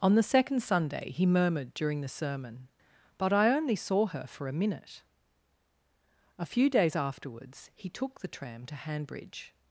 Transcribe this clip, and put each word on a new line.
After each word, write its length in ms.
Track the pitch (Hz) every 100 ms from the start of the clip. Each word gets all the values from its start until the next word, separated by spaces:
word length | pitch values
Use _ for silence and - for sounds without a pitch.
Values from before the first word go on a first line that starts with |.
On 140 | 190
the 80 | 214
second 380 | 220 262 254 269
Sunday 500 | - 180 156 139 -
he 140 | 123
murmured 480 | 180 180 175 160 123
during 280 | - 151 147
the 60 | 135
sermon: 640 | - 147 139 123 117 127 _ _ _ _ _
'But 140 | 190
I 180 | 202 214
only 240 | 285 311
saw 320 | 214 - 196 214
her 180 | 139
for 220 | 127 - 135
a 60 |
minute.' 500 | 147 208 143 - - _ _ _ _ _ _ _ _ _ _ _ _ _ -
A 60 |
few 240 | 170 240 269
days 240 | 254 170
afterwards 760 | 165 139 - 139 113 120 - -
he 120 | _ 185
took 340 | - 262 -
the 60 | -
tram 380 | - 127 117
to 100 | 120
Hanbridge. 760 | 147 156 151 143 - - - - _ _